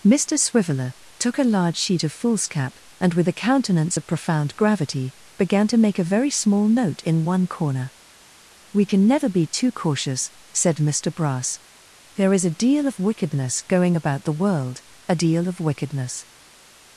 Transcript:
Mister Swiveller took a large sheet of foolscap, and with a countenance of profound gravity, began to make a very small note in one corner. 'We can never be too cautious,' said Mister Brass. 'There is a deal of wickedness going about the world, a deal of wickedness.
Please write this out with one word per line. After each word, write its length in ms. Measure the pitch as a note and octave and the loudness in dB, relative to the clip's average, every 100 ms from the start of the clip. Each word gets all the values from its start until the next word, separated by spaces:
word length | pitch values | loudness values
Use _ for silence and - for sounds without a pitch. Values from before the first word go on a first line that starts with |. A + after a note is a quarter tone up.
Mister 320 | G3+ C#4+ - | 6 4 2
Swiveller 600 | D4+ - A#3 E3+ C3+ B2+ - - - | -2 2 0 0 -2 -4 -10 -20 -6
took 180 | A#3+ C4 | -4 0
a 60 | |
large 340 | B3+ G3+ F3 D#3+ | 0 2 0 -2
sheet 260 | - F3+ | -2 0
of 80 | D#3 | -2
foolscap, 680 | - A#3+ G#3+ - D3+ C3 - - - | -2 -2 -2 -2 -4 -6 -10 -20 -2
and 140 | F3+ | 0
with 140 | E3+ F3 | 2 0
a 120 | - | -2
countenance 600 | G3+ C4+ A#3 E3+ D#3+ E3 | 0 0 2 0 0 -4
of 100 | - | -4
profound 480 | E3 - D#3 D3 - | -4 -2 -2 -2 0
gravity, 580 | G#3+ G#3 D3 C#3 C3 - - - | 0 0 -2 -4 -6 -10 -20 -4
began 320 | F#3+ G3+ G#3+ | 0 2 2
to 100 | A#3 | 4
make 220 | A3 G3 | 2 2
a 80 | E3+ | 0
very 220 | G3+ C#4+ | 0 0
small 400 | - G#3+ G3+ G#3 | 0 0 2 2
note 340 | A#3 G3+ - | 2 0 -2
in 220 | E3+ D#3+ D#3+ | -2 0 2
one 220 | F#3 F3+ | 0 -2
corner. 440 | - D3+ C3 C3 - - - - - - - - | -2 -2 -2 -6 -12 -20 -20 -20 -20 -20 -20 -4
'We 140 | G3+ G3 | 0 2
can 200 | G3 G3+ | 4 4
never 220 | C#4+ C4 | 4 2
be 180 | F#3 D#3 | 0 0
too 280 | - B3+ | 0 -2
cautious,' 580 | - E3 C#3 C#3+ C3 - - - | -2 -2 -2 -4 -6 -8 -12 -10
said 260 | - F3+ D3+ | -2 0 2
Mister 320 | D3+ C#3+ F3 | 0 0 -6
Brass. 480 | D#3 D3+ B2+ B2 - - - - - - - | -2 -2 -2 -6 -10 -14 -20 -20 -20 -12 -2
'There 160 | F#3+ | 2
is 140 | F#3+ F3 | 2 0
a 100 | D#3 | 0
deal 320 | A#3 D4 C#4 | 2 2 0
of 120 | - | 0
wickedness 640 | F#3 A3 E3+ C#3 C3 - | -2 -2 -2 -2 -4 -6
going 340 | - F#3 F3+ E3+ | 0 2 2 2
about 260 | D3+ C#3 | 0 -2
the 160 | - D3+ | -2 0
world, 440 | G3+ E3 B2+ B2+ - - - | 0 0 -2 -8 -18 -14 -4
a 80 | |
deal 340 | E3+ E3+ E3 F3 | 0 2 2 -2
of 140 | F3 | -2
wickedness. 680 | D#3 C#3 C#3 C#3+ B2+ - - - - - - - - | -4 -2 -6 -6 -8 -10 -16 -20 -20 -20 -20 -20 -20